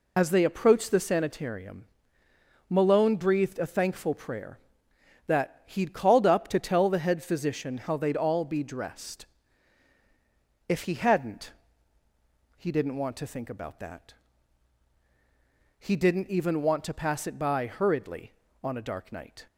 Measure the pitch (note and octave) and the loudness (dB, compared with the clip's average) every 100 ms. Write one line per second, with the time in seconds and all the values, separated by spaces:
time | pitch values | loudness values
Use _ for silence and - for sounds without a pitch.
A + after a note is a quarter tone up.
0 | _ F3+ E3+ F#3 E3+ - A3+ A3+ - F#3+ | _ 0 4 4 4 4 6 6 4 0
1 | - E3+ D#3 - C3+ G#2 F#2+ F#2+ - _ | 2 0 0 -6 -8 -8 -12 -16 -20 _
2 | _ _ _ _ _ _ _ F#3 F#3+ G3+ | _ _ _ _ _ _ _ 2 6 6
3 | A3 G#3+ F#3 G3 F#3+ - E3+ - F#3 - | 6 2 2 2 0 -2 -4 0 -2 -2
4 | E3 C#3+ - A2+ F#2+ - _ _ _ _ | -4 -4 -6 -10 -10 -18 _ _ _ _
5 | _ _ - D#3 C3+ - _ - F#3 - | _ _ 0 0 0 -10 _ -4 -4 0
6 | G3 B3 G3+ F3+ - F#3 - F3 F#3+ F#3 | 4 6 6 4 2 -4 0 2 2 2
7 | E3+ E3+ - D#3+ D3 C3+ C#3 B2+ - D#3 | 0 -2 -2 -2 -2 -4 -8 -8 -6 -4
8 | D3+ C#3+ D#3 E3 D3+ D#3 C#3 B2+ F#2 - | -2 -2 0 -2 -2 -4 -6 -8 -8 -10
9 | - - - _ _ _ _ _ _ _ | -16 -16 -20 _ _ _ _ _ _ _
10 | _ _ _ _ _ _ - E3+ - D#3 | _ _ _ _ _ _ -4 -4 -4 -2
11 | A#3 G3 B2 - - - _ _ _ _ | 2 2 0 -12 -18 -20 _ _ _ _
12 | _ _ _ _ _ _ F3 D#3 C#3+ C3+ | _ _ _ _ _ _ -2 -2 -2 -4
13 | C3+ A#2+ D3 C3 A#2 - D#2+ - E2+ E2+ | -6 -6 -10 -10 -12 -12 -12 -12 -14 -14
14 | - _ _ _ _ _ _ _ _ _ | -20 _ _ _ _ _ _ _ _ _
15 | _ _ _ _ _ _ _ _ - F#3 | _ _ _ _ _ _ _ _ -4 2
16 | F3+ F3 F#3+ F#3 E3+ D#3+ D#3 D#3 - - | 2 2 -2 -2 0 0 0 0 -4 -6
17 | D#3+ D3 E3+ C3+ D3 C#3 A#2+ - G3+ C#3+ | -4 -4 -6 -4 -2 -2 -4 -2 0 0
18 | - E2+ - _ _ _ C3+ B2 A#2+ F#2+ | -4 -12 -14 _ _ _ -8 -6 -6 -8
19 | - F#2+ - - - | -8 -14 -14 -20 -20